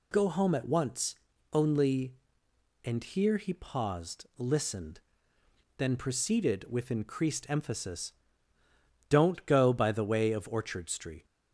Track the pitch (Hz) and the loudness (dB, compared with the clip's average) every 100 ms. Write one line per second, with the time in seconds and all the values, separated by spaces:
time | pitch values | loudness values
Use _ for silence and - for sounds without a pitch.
0 | _ 208 196 160 190 143 - 165 135 - | _ 0 2 2 2 2 2 0 0 -4
1 | - - _ _ _ 151 156 147 139 131 | -6 -8 _ _ _ 2 2 4 2 2
2 | 127 - _ _ _ _ _ _ - 117 | -4 -10 _ _ _ _ _ _ -4 -4
3 | - 190 208 214 - 180 - 135 107 87 | -4 0 2 0 -4 -8 -6 -4 -4 -4
4 | 82 - - - 123 147 - 98 78 85 | -8 -14 -18 -8 0 0 0 -8 -10 -14
5 | _ _ _ _ _ _ _ - 131 127 | _ _ _ _ _ _ _ -4 -2 -2
6 | 135 123 - 226 165 98 - 120 120 117 | -2 -4 0 0 2 -2 -2 -4 -2 -4
7 | 107 - 160 123 - 147 - 113 98 85 | -4 -4 -2 -2 -4 -4 -4 -6 -6 -8
8 | - _ _ _ _ _ _ _ _ _ | -10 _ _ _ _ _ _ _ _ _
9 | _ 147 170 175 - 139 127 123 110 110 | _ 6 6 2 4 6 6 6 2 2
10 | 104 110 110 107 98 113 - 95 85 - | 0 2 2 0 -2 -4 -4 -8 -8 -10
11 | 85 80 _ _ _ | -10 -14 _ _ _